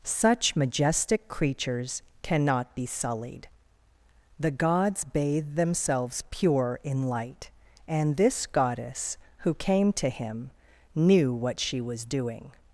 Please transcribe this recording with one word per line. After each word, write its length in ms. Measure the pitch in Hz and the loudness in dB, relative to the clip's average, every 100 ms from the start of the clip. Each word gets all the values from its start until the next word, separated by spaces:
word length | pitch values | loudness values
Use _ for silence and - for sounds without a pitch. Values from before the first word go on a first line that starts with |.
Such 520 | - - 226 233 - | -6 2 4 4 0
majestic 720 | 165 131 - 143 160 - 220 _ | 0 0 2 2 2 0 -2 _
creatures 720 | - 147 131 - 123 127 - - _ | -2 -2 0 -4 -4 -6 -10 -12 _
cannot 520 | - 160 143 127 123 | -2 2 2 2 -2
be 120 | - 123 | -8 -8
sullied. 600 | - 123 113 120 - - - _ _ _ _ _ _ _ - | -4 -4 -4 -8 -14 -18 -20 _ _ _ _ _ _ _ -4
The 100 | 156 | -4
gods 540 | 135 160 175 202 196 | 0 2 4 2 0
bathe 520 | 143 151 143 151 147 | -4 -2 0 0 -2
themselves 680 | 147 170 160 - 131 123 - - | 0 0 0 0 0 -2 -6 -10
pure 480 | - 185 139 123 123 | 0 2 4 2 -4
in 260 | 147 135 131 | -4 -2 0
light; 440 | 120 120 - - - - - - | -2 -4 -12 -20 -20 -20 -20 -4
and 300 | 160 151 147 | 0 0 4
this 300 | 220 - - | 2 2 -2
goddess 720 | 151 127 120 117 - - - - - | 2 2 0 -8 -8 -10 -10 -16 -4
who 140 | - | -2
came 380 | - - 190 202 | -2 2 4 4
to 140 | - 135 | 2 -2
him 440 | - 113 113 131 - _ _ _ 151 | -4 -8 -8 -12 -16 _ _ _ 2
knew 380 | 170 190 135 | 6 6 6
what 260 | 120 123 - | 0 -2 -4
she 220 | - 131 | -6 -4
was 240 | 120 117 117 | -6 -8 -4
doing. 480 | 139 120 113 135 - _ | -4 -4 -6 -16 -20 _